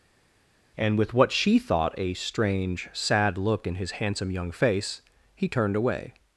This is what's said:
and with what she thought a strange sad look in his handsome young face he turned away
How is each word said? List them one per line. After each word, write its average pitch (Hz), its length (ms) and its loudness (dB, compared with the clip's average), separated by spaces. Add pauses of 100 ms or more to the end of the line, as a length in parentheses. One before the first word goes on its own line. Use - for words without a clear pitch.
(760)
and 107 220 2
with 107 160 0
what 123 160 6
she 220 300 4
thought 82 380 0
a 92 160 -2
strange 95 800 -2
sad 104 460 0
look 98 300 -2
in 90 80 -4
his 92 160 -6
handsome 101 400 -4
young 90 200 -4
face 104 500 0 (340)
he 196 120 -2
turned 104 280 0
away 107 400 -2 (220)